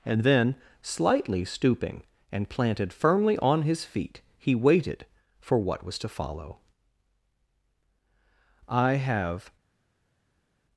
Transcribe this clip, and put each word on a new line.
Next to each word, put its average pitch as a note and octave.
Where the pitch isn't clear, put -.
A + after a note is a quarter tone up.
And A2+
then, B2+
slightly D#3+
stooping, -
and G2+
planted G#2+
firmly G3+
on D3+
his D#3+
feet, -
he C3+
waited C#3
for -
what F2+
was F2+
to -
follow. D2+
"I B2+
have G#2+